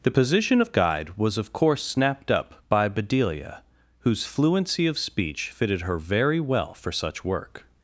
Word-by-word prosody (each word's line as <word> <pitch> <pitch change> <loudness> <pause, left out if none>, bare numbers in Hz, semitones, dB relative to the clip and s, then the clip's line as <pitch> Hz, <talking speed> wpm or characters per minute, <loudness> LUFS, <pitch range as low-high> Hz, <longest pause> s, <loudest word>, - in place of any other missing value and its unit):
The 130 - +3
position 190 - +4
of 235 0 +1
guide 80 +2 +1
was, 110 0 0
of 110 -1 -6
course, 155 -4 +2
snapped 135 +1 0
up - - -1
by 105 0 +4
Bedelia, 105 - -2 0.4
whose 115 -4 0
fluency 175 +4 +1
of 160 -1 0
speech 80 - -3
fitted 100 -6 -2
her 90 -2 -3
very 120 - +1
well 130 -4 -1
for - - -7
such - - -4
work. - - -6
125 Hz, 170 wpm, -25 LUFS, 100-155 Hz, 0.4 s, position